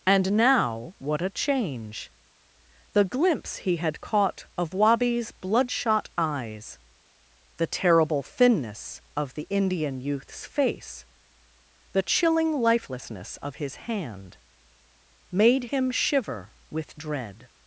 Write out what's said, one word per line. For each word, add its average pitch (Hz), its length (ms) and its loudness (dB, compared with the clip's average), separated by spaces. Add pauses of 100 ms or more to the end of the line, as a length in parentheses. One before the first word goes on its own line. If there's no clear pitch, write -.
And 196 280 4
now 185 640 2
what 147 240 -2
a 185 80 -2
change! 143 800 -4 (840)
The 208 120 4
glimpse 269 520 0
he 180 200 0
had 160 240 -2
caught - 460 0 (100)
of 170 160 -2
Wabi's 226 580 2
bloodshot 220 880 0
eyes, 127 640 -4 (800)
the 170 100 2
terrible 165 560 4
thinness 160 760 0 (140)
of 143 200 -4
the 151 140 -6
Indian 180 520 0
youth's 139 440 -6
face, - 600 -4 (840)
the 190 100 2
chilling 320 520 2
lifelessness 226 840 -2
of 143 200 -8
his 139 200 -6
hand, 113 600 -8 (920)
made 233 340 4
him 254 280 -2
shiver 120 600 -2 (180)
with 151 260 -6
dread. 123 520 -6 (180)